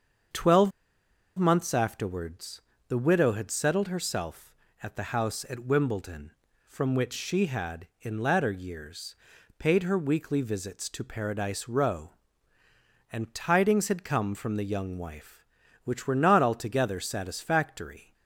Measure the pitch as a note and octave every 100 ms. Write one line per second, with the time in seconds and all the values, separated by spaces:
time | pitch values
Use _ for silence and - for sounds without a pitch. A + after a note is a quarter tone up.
0 | _ _ _ - E3+ F3 G3+ - _ _
1 | _ _ _ - F3 E3+ - B2+ A2+ -
2 | G2+ F2+ E2 F2 - - _ _ _ B2
3 | C3+ F3+ C3+ G#2 G2+ - D3+ F#3 F#3+ F3+
4 | - A2 E2 - - _ _ _ G#2+ -
5 | G2 A#2+ A2+ - - B2 B2 C#3+ C#3+ G2+
6 | F2+ D2+ D2+ _ _ _ _ - C3+ B2+
7 | A#2+ - - F3+ F#3+ B2 E2+ E2 F2+ _
8 | A#2 G#2+ B2 F#3 C3 F#2+ F2+ E2 D2+ -
9 | - - - - _ _ D3+ F#3 F3+ F#3+
10 | C#3 D#3 - C#3+ A#2+ G2+ F#2+ - - -
11 | C3+ A#2 G#2+ G#2 G2+ G2 - A#2+ C3+ E2+
12 | D#2 _ _ _ _ _ _ _ _ _
13 | _ A#2 A2+ - - F3 G3 G#3+ - F3+
14 | - C3+ G2+ G2+ A2+ G#2 G2+ G2+ F#2+ F2+
15 | E2+ D2+ - - _ _ _ _ - B2
16 | - C3 E3 G3 B2 A2+ A2+ C3 B2 F#2
17 | - G#2 F2+ - - D#3+ D3 - D2+ -
18 | - _